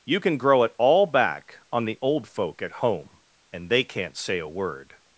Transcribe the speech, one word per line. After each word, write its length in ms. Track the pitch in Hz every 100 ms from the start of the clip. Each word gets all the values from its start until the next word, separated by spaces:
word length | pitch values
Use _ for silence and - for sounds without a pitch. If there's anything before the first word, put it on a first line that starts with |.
You 140 | - 190
can 200 | 190 147
grow 260 | 131 131
it 100 | 113 -
all 300 | 123 175 196
back 520 | 135 104 71 - - _
on 120 | 120
the 140 | 113 -
old 260 | 131 147 110
folk 360 | - 87 -
at 80 | 90
home 380 | - 123 90 69 _ _ _ _
and 180 | 90 87
they 140 | 120
can't 320 | 127 110 87
say 240 | - - 92
a 80 | 78
word. 480 | 85 92 69 69 - _